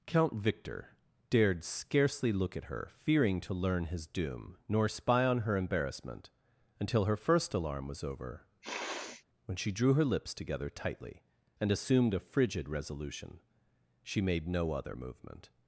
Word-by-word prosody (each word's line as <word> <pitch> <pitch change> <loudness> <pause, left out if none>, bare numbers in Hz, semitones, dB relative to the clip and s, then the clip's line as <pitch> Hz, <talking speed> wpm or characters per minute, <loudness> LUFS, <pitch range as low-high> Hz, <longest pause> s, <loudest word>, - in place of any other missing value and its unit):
Count 160 -4 +4
Victor 110 -1 -3 0.4
dared 100 -9 +5
scarcely 140 - +2
look 95 -2 -1
at - - -8
her, - - -7
fearing 140 -12 +3
to 100 - -6
learn 90 -1 0
his 80 -1 -7
doom 75 -9 -6
nor 110 +1 +3
spy 125 +3 +3
on 125 -1 +4
her 110 -3 0
embarrassment 95 -2 -3 0.5
until 100 0 +2
her 105 0 +2
first 165 +10 +3
alarm 70 -5 -2
was 70 - -9
over, 65 -3 -8 1.0
when 95 - -6
she 105 - -1
drew 125 +7 +4
her 155 +2 +5
lips 135 - -1
together 70 - -5
tightly - - -8 0.4
and 105 -1 +1
assumed 120 +1 +4
a 90 - -1
frigid 100 - 0
resolution. 75 -1 -7 0.6
She 110 - -1
made 85 -4 0
no 85 -2 0
other 70 -5 -5
movement. 60 0 -13
95 Hz, 155 wpm, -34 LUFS, 80-120 Hz, 1.0 s, dared